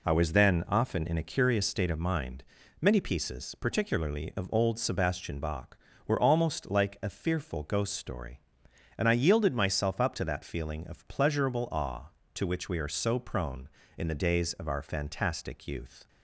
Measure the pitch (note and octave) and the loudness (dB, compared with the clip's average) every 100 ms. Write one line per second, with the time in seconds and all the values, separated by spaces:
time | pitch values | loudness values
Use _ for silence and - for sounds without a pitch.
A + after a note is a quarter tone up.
0 | F2+ D#2+ E2 F#2 G2+ F2 - G#2+ B2+ F2 | 4 4 6 6 6 4 2 0 0 -2
1 | D#2+ E2 D#2 - B2+ A2+ - - F2+ D#2+ | -2 -2 -2 0 2 2 0 0 0 0
2 | F2 F2 B1+ C2 - - - - F3+ A3 | 0 -2 -4 -10 -16 -20 -20 0 2 2
3 | - E2 - C2 - - A#2+ - G#3 F2+ | 0 -4 -4 -8 -10 -6 -2 -2 0 0
4 | D#2 D2 D#2 - F#2 A2 A#2 A2+ - F#2+ | 0 -4 -6 -6 -2 2 2 0 -4 0
5 | F2+ F2 - C#2+ D2+ C#2+ - - _ - | 0 0 -6 -6 -4 -6 -10 -20 _ -18
6 | - G#2+ B2+ D#3+ E3 - - G2+ G2 - | -2 2 4 4 2 -2 -2 0 0 -2
7 | G2+ - - E3 - D#2 D2 G#2 G2+ - | -8 -4 -2 -2 -2 -6 -2 -2 0 -6
8 | - B1 A#1+ B1 _ _ _ _ - - | -8 -8 -10 -14 _ _ _ _ -20 0
9 | A2+ A#2+ D3 A3+ G#3 B2 G2 - G2 - | 2 4 6 6 4 2 0 2 -2 2
10 | B2+ - E2 D2 - E2+ D#2 D#2 E2 D#2+ | 0 0 -4 -4 -4 -4 -4 -6 -8 -12
11 | _ - D3 D3 C3+ A#2+ A#2+ D#2 C#2 A#1+ | _ 0 2 2 0 -2 -2 -2 -2 -6
12 | C2 _ _ - F#2 F2+ - E2+ D2+ - | -12 _ _ -4 -2 -2 -2 -2 -2 -2
13 | A#2 B2 - G#2 D2+ C2 C2 - - - | -2 -2 -2 -2 -2 -6 -12 -20 -20 -4
14 | E2+ D#2 F2 F2 E2 - D2+ C#2+ - D#2 | -2 0 2 2 0 -4 -4 -4 -4 -4
15 | D2 - F#2+ E2 - - - C2+ B1 - | -4 -2 -2 -2 -10 -10 -8 -8 -8 -18
16 | - _ | -20 _